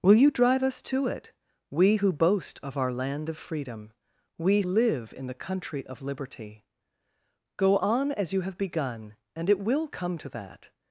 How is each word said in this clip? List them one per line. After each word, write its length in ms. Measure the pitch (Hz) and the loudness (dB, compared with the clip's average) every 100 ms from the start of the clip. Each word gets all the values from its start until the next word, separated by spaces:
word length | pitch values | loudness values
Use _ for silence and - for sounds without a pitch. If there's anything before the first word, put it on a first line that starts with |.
Will 120 | 180 | 8
you 160 | 220 285 | 8 6
drive 320 | 285 247 262 | 6 2 4
us 180 | 262 - | 0 -4
to 220 | - 262 | -4 -2
it? 260 | 262 104 - _ _ _ _ | -2 -4 -10 _ _ _ _
We 280 | 143 190 | 4 4
who 180 | 214 196 | 6 2
boast 460 | 151 170 202 - - | 4 2 2 -2 -10
of 140 | 135 135 | -6 -2
our 160 | 127 | -2
land 340 | 123 135 147 156 | -2 -4 -4 -6
of 100 | 160 | -8
freedom, 540 | - 156 131 110 107 _ _ _ _ - | -6 -6 -6 -10 -14 _ _ _ _ -2
we 240 | 170 208 | 2 2
live 500 | 180 196 240 139 110 - | 2 2 2 0 -6 -10
in 100 | 131 | -8
the 80 | |
country 500 | 123 - 185 - 143 - | -8 -6 -6 -4 -8 -8
of 160 | 127 | -8
liberty? 600 | 135 135 135 - 107 107 _ _ _ _ _ _ _ _ _ - | -8 -6 -8 -10 -12 -14 _ _ _ _ _ _ _ _ _ 0
Go 200 | 196 196 | 2 4
on 340 | 202 240 277 | 2 0 0
as 200 | - 180 | -2 -2
you 100 | 190 | -2
have 160 | 175 180 | -4 -4
begun 580 | 190 170 135 117 107 107 _ - | -4 -2 -4 -6 -12 -18 _ -4
and 140 | 170 | 2
it 80 | 208 | 2
WILL 300 | 202 285 320 | 2 0 -2
come 300 | - 180 175 | -6 -4 -4
to 120 | 135 | -6
that. 420 | 117 98 - - _ _ | -10 -12 -16 -20 _ _